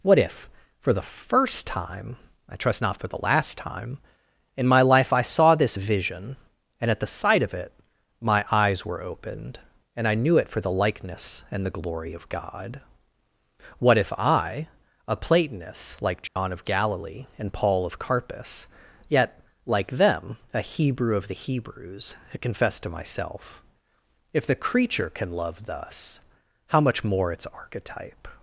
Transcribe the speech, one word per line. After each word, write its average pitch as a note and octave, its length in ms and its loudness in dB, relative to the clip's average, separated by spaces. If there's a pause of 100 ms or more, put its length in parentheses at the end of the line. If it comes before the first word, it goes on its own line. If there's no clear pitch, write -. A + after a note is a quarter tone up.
What F#3+ 180 8
if, - 300 -2 (300)
for B2+ 140 2
the F#2+ 100 -2
first - 640 0
time, G2 480 -8 (340)
I - 60 -16
trust - 260 0
not G2 160 0
for - 100 -8
the - 140 -8
last C3+ 360 2
time, A#2 420 -10 (580)
in B2+ 100 2
my B2+ 140 8
life, C3 320 6
I B2+ 80 4
saw D#3+ 340 6
this D#3 220 2
vision; G2 640 -4 (440)
and A#2 80 0
at A2 120 0
the G#2+ 60 -2
sight G#3+ 360 2
of G2+ 100 -2
it F2+ 200 -8 (480)
my G#2 300 2
eyes G#2 340 2
were F2 160 -6
opened, G#2 580 -10 (360)
and A#2 120 -2
I G#2+ 80 2
knew D3 220 4
it A#2 120 2
for A2 120 -2
the F#2 100 -2
likeness F#2+ 800 -2
and G2 140 -4
the F#2 60 -2
glory E2 420 -6
of - 160 -14
God? G2 500 -10 (1000)
What A#2+ 180 8
if G2+ 160 0
I, A2+ 560 0 (360)
a A2+ 120 -2
Platonist, C#3 840 -2
like F#2 220 -2
John F#2+ 300 -4
of F2 120 -12
Galilee, G2 640 -2 (100)
and G#2 160 -6
Paul F#2+ 320 2
of - 140 -6
Carpus, - 680 -4 (420)
yet, C3 320 2 (240)
like G#2 260 0
them, B2 460 2 (160)
a A2+ 80 0
Hebrew B2 560 0
of G2 100 -4
the F#2 80 -6
Hebrews, G2+ 800 -6 (160)
had - 100 -12
confessed F#2+ 420 0
to - 60 -6
myself - 720 -6 (720)
If D3 140 0
the C3 80 2
creature - 540 0
can F2+ 240 -6
love F2 320 -6
thus, - 560 -6 (460)
how D#3+ 120 4
much C#3+ 240 4
more F#2+ 300 0
its - 140 -8
archetype? - 840 -14 (140)